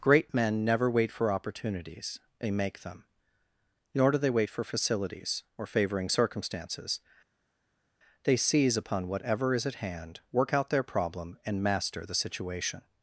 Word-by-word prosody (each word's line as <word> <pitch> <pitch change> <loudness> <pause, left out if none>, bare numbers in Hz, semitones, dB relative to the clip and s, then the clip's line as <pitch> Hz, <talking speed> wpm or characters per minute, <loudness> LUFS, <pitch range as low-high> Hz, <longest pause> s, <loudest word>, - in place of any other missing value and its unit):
Great 145 +2 +6
men 110 -3 +1
never 115 +2 +3
wait 115 -2 +2
for 115 -2 0
opportunities; 95 -4 -5 0.2
they 115 - -3
make 100 -1 -2
them. - - -14 0.9
Nor 135 0 +5
do 145 - +3
they 140 -1 +1
wait 110 -3 +2
for - - -5
facilities - - +1 0.2
or - - -6
favoring 100 -3 0
circumstances; - - 0 1.2
they 135 -2 +4
seize 130 -2 +7
upon 95 -4 -3
whatever 110 +6 -1
is 120 -2 +1
at 135 -5 -6
hand, 85 -4 -9
work 130 +2 +1
out 140 -1 +2
their 135 -4 +1
problem, 85 -4 -4
and 100 -2 -3
master 100 -1 0
the - - -7
situation. 90 -1 -1
110 Hz, 150 wpm, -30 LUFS, 95-130 Hz, 1.2 s, seize